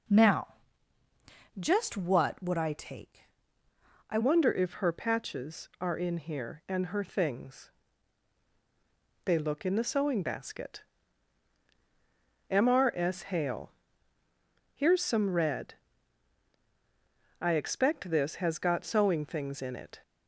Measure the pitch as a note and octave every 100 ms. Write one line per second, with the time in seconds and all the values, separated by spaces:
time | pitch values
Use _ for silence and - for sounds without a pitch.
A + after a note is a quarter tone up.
0 | _ G#3 A3 C#3+ - - _ _ _ _
1 | _ _ - - - - F3+ G4 - G#3
2 | F3 F#3 C3 - F3+ E3+ D#3+ D3+ - A#2+
3 | - _ _ _ _ _ _ _ _ _
4 | _ A3 A#3 E4+ C#4 - F3+ - F3+ E3
5 | A3+ A3+ - C3+ C#3 - - _ F3+ -
6 | F3 E3+ D#3+ D3 A#2+ D3+ - F#3 F3+ G3+
7 | G3 - D#3+ B2+ C#3 - - _ _ _
8 | _ _ _ _ _ _ _ _ _ _
9 | _ _ - E3 D3+ D3+ F#3 G3+ A#3 C#4
10 | C#4+ A#3+ C#3 A#2+ - - - - - _
11 | _ _ _ _ _ _ _ _ _ _
12 | _ _ _ _ _ F#3+ A#3+ B3+ C4 -
13 | F3 F#3 - F3 C#3+ G#2 - _ _ _
14 | _ _ _ _ _ _ _ _ D4 F4+
15 | - A3 G3+ F3+ D#3 A#2+ - - _ _
16 | _ _ _ _ _ _ _ _ _ _
17 | _ _ _ _ F3 E3 - - C4+ D#4+
18 | F3+ D#3+ C#3+ - F3 D#3 F3+ F3 - A3
19 | G3+ D#3+ D3 D#3+ C#3 C#3 B2+ A#2+ - -
20 | _ _